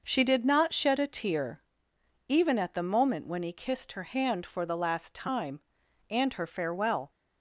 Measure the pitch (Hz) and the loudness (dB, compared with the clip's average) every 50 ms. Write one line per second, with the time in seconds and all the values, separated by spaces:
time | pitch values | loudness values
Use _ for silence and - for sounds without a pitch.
0 | _ - - 269 262 247 262 254 226 262 285 294 330 320 - - - 285 269 269 | _ 0 2 2 4 4 4 4 4 4 4 4 4 2 0 2 2 2 2 2
1 | 285 285 - - - 202 165 151 139 120 147 - _ _ _ _ _ _ _ _ | 0 -4 -4 -4 -2 0 0 0 0 -2 -6 -10 _ _ _ _ _ _ _ _
2 | _ _ _ _ _ - 262 320 349 320 262 220 180 - _ 185 175 180 196 226 | _ _ _ _ _ 2 2 4 4 4 2 0 0 -2 _ -4 -2 2 4 4
3 | 269 277 208 156 - 135 170 175 175 170 175 - - - 262 254 - - - 196 | 4 4 2 -2 -4 -4 -4 -4 -4 -6 -8 -8 -4 -4 -4 -4 -6 -10 -10 -12
4 | 180 - - 262 269 254 220 175 180 - - 185 175 165 170 170 175 165 165 170 | -10 -6 -2 -2 0 0 0 -2 -4 -6 -4 -4 -2 -2 -2 0 0 0 0 -2
5 | - - _ - - - 262 247 170 139 139 151 _ _ _ _ _ _ _ _ | -4 -10 _ -8 -6 -4 -2 -2 -4 -4 -8 -12 _ _ _ _ _ _ _ _
6 | _ _ 208 240 269 262 - - 170 - - - 175 165 170 180 208 226 208 143 | _ _ -2 0 0 0 -2 -4 -6 -6 -4 -4 -4 -4 -2 -2 0 0 0 -2
7 | 131 - _ _ _ _ _ _ | -4 -8 _ _ _ _ _ _